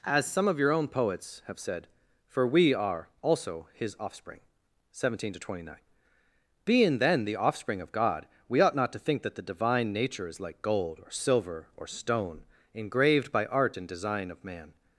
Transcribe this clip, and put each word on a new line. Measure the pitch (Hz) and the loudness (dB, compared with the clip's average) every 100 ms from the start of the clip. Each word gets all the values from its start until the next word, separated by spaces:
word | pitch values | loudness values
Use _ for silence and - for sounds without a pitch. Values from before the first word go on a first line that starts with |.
As | - 147 | 2 0
some | 143 190 202 | 2 0 2
of | 151 | 2
your | 143 | 2
own | 160 147 | 2 0
poets | 135 113 90 - - | 0 0 -2 -8 -14
have | - 95 | -12 -8
said, | - 85 - _ _ _ | -6 -6 -10 _ _ _
'For | _ - 123 | _ -2 4
we | 160 165 | 6 6
are | 113 101 85 - _ | 4 0 -4 -8 _
also | 139 160 - 82 80 | 0 0 0 -10 -12
his | - 113 - | -8 -8 -6
offspring.' | 104 - - 76 _ _ _ _ _ | -10 -10 -18 -18 _ _ _ _ _
Seventeen | - 131 113 110 | -4 -4 -2 -6
to | 85 | -8
twenty | - 92 | -10 -10
nine | 80 73 _ _ _ _ _ _ _ _ | -10 -16 _ _ _ _ _ _ _ _
Being | - 247 202 127 | 2 4 4 4
then | 131 165 | 4 2
the | 104 | 0
offspring | 107 117 - - 98 | 2 2 0 -6 -6
of | 85 | -6
God, | 110 113 78 - _ _ | 0 0 0 -8 _ _
we | 123 | 4
ought | 190 | 4
not | 139 123 | 4 -2
to | 107 | -2
think | - 139 | -2 -2
that | 107 | -4
the | - | -8
Divine | 92 92 113 123 110 | -10 -2 2 2 0
Nature | 104 131 - 87 | -2 -4 -4 -10
is | 80 | -8
like | 90 - | -12 -6
gold, | 104 107 85 78 | 0 0 0 -8
or | - | -12
silver, | - - 123 90 80 - - | -4 2 2 2 -10 -12 -14
or | |
stone, | 78 - - 117 92 78 - _ _ | -12 -8 -2 0 -2 -8 -18 _ _
engraved | 113 107 120 143 147 123 | -12 -4 2 4 4 2
by | 113 | -2
art | 107 135 131 - | 0 0 0 -2
and | 90 | -10
design | 87 104 104 90 | -6 -4 -4 -6
of | 85 | -10
man. | 98 87 76 _ _ | -12 -14 -16 _ _